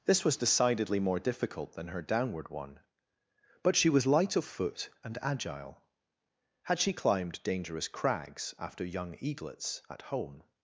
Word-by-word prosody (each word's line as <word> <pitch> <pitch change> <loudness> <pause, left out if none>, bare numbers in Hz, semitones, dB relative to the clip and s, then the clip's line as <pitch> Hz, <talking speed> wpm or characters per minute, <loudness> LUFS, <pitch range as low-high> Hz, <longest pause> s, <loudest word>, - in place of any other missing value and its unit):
This 195 -1 +5
was 150 -4 +4
decidedly 120 -5 +4
more 95 -2 +1
difficult 125 +5 -3
than 85 +1 -9
her 90 0 -5
downward 110 -1 -1
one; 70 -1 -10 0.8
but 180 0 +5
she 175 -2 +8
was 140 -4 +5
light 160 +8 +5
of - - +2
foot - - -4
and 115 0 -8
agile. 100 - -4 0.8
Had 180 -1 +1
she 195 +2 +4
climbed 90 - 0
dangerous 85 -4 -2
crags - - -2
after - - -7
young 90 -1 -6
eaglets 145 +1 -5
at - - -12
home? 70 0 -6
110 Hz, 150 wpm, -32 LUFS, 85-140 Hz, 0.8 s, she